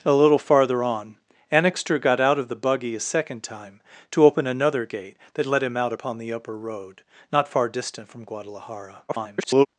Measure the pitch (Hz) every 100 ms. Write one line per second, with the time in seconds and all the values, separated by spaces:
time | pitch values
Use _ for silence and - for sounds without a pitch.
0 | 156 139 151 143 - 143 131 123 123 110
1 | 107 107 _ _ _ 151 180 180 - 151
2 | 139 123 131 143 120 110 131 135 120 110
3 | - 165 156 120 - 110 101 98 _ -
4 | _ - 147 151 131 127 143 139 113 107
5 | 95 _ - - 135 139 131 120 123 113
6 | 135 117 113 117 117 110 110 107 95 95
7 | _ _ _ 147 143 143 120 123 - -
8 | 107 120 110 107 101 101 107 107 95 98
9 | - 117 107 104 - 131 139